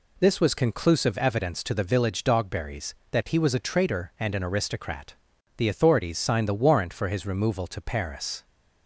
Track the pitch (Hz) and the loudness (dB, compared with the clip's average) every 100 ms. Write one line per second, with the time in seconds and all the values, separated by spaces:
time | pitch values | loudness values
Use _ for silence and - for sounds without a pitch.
0 | _ - 190 - 156 - 120 - - 160 | _ 2 2 4 0 2 0 2 2 4
1 | 127 95 127 110 90 - - 107 92 127 | 2 0 0 0 -4 -6 -4 -2 2 2
2 | 117 - - 113 98 87 73 71 - - | 2 0 2 2 2 -6 -6 -10 -12 -16
3 | _ 123 - 160 156 120 - 180 185 92 | _ -4 0 0 2 0 -2 0 0 -2
4 | 90 _ 110 98 90 101 - 98 - 73 | -6 _ -4 -2 -2 -2 -2 -6 -6 -10
5 | - - _ _ _ - 113 - 160 135 | -12 -20 _ _ _ -2 -2 4 4 4
6 | 87 80 - 113 104 101 135 135 90 - | 0 -4 0 0 0 2 4 4 0 -4
7 | 98 95 95 95 110 95 90 - - 117 | -4 -2 -4 0 0 -2 -6 -8 -4 -4
8 | 85 71 - - _ _ _ _ | -4 -8 -10 -10 _ _ _ _